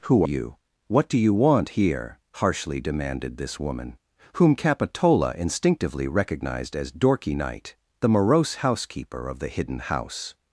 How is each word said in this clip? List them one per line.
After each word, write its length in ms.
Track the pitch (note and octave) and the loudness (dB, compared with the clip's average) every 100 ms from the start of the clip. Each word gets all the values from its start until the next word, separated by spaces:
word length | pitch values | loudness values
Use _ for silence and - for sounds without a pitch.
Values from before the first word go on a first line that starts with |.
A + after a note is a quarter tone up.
"Who 180 | - B2 | 4 4
you? 340 | D#2 C#2 A#1 - _ _ _ | 4 0 -6 -12 _ _ _
What 180 | A2+ D#3 | 0 2
do 100 | B2 | 2
you 160 | A2 | 2
want 460 | G2+ C#3+ C3 D2+ - | 4 4 4 0 0
here?" 400 | F#2+ C2+ A1+ - _ - | 0 0 -8 -16 _ -2
harshly 380 | G2+ E2+ - C#2 | -2 0 -6 -6
demanded 560 | D#2 D2 C#2+ C2+ B1+ B1 | -4 -4 -4 -6 -8 -8
this 200 | C2+ - | -10 -6
woman, 400 | C#2+ B1+ B1 - _ _ _ | -6 -6 -10 -16 _ _ _
whom 240 | - E3+ C#3 | 2 4 4
Capitola 760 | - C#4+ G2+ - F3 B2+ C2 D2+ | 0 0 -4 2 4 4 2 -2
instinctively 720 | E2+ - F3 F3+ D#2 C#2 C2+ | -4 0 0 0 -2 -4 -2
recognized 680 | F2+ G2 C#2 C2+ B1+ B1 | -2 -2 -4 -4 -6 -6
as 160 | D2 C2 | -6 -8
Dorky 460 | C#2+ B2+ C3+ - | 2 2 2 -2
Knight, 420 | C#2+ C#2 A1+ - _ _ _ | -2 -4 -8 -16 _ _ _
the 100 | A#2 | 4
morose 460 | G#2+ G2 D#3 D#3 - | 4 6 4 2 -2
housekeeper 720 | C3+ A2+ - C#2+ - B1+ B1+ | -2 -2 -6 -10 -10 -8 -8
of 120 | C2 | -6
the 80 | C#2+ | -6
Hidden 320 | - C2+ B1+ | -4 -4 -6
House. 560 | - C#2 A#1 - - _ _ | -4 -4 -4 -10 -12 _ _